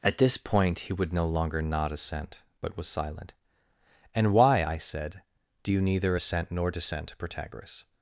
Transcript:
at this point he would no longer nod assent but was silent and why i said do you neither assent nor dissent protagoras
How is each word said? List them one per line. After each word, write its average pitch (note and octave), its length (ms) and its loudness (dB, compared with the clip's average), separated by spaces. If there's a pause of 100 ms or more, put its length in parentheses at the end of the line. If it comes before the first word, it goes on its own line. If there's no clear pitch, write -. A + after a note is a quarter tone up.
at G2+ 140 2
this B2+ 200 4
point F#2 420 2
he - 140 -8
would F2 200 -2
no E2+ 140 0
longer D#2+ 340 0
nod D#2 300 -2
assent D2+ 500 -6 (180)
but E2+ 160 -8
was E2+ 120 -8
silent D#2 460 -6 (840)
and A2 180 4
why A#2+ 300 8
i D#2 160 -2
said D#2 440 -8 (420)
do G2 100 -2
you G2 100 2
neither F#2+ 360 2
assent F2 380 -2
nor F2 200 -2
dissent D#2+ 480 -6
protagoras - 680 -12 (180)